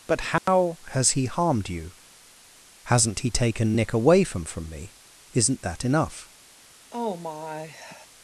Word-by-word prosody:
"But 160 -2 0
how 180 -1 +2
has 130 -4 +4
he 135 -3 -1
harmed 125 - -1
you?" 85 0 -10 0.9
"Hasn't 115 -4 +3
he 125 - -2
taken 115 -2 0
Nick 115 -1 0
away 160 +12 +6
from 95 - -6
from 80 0 -10
me? 75 -3 -15 0.4
Isn't 125 +1 +2
that 95 +3 -7
enough?" 150 +6 -1
120 Hz, 125 wpm, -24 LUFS, 100-160 Hz, 0.9 s, away